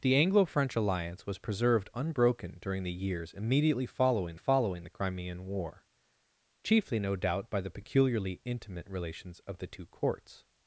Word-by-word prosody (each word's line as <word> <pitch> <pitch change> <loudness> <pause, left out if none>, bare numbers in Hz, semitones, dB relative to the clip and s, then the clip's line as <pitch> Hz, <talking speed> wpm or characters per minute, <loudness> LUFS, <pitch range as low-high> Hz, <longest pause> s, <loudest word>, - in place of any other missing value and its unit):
The 130 0 +5
Anglo 190 +8 +7
French 140 -6 0
alliance 90 -5 -1
was 100 -1 -4
preserved 115 -1 +1
unbroken 120 - +1
during 95 +2 -3
the 90 -1 -3
years 90 -2 -4
immediately 130 +5 +2
following 110 -11 +1
following 100 -3 +1
the - - -13
Crimean 90 -1 -5
war 95 -4 -6 0.8
chiefly 210 - +3
no 100 -1 -1
doubt 95 +1 -1
by 100 -2 -1
the 95 - -6
peculiarly 105 -2 +1
intimate 110 -8 -7
relations 90 -1 -8
of - - -10
the - - -8
two - - -13
courts. - - -4
100 Hz, 160 wpm, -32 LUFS, 90-125 Hz, 0.8 s, Anglo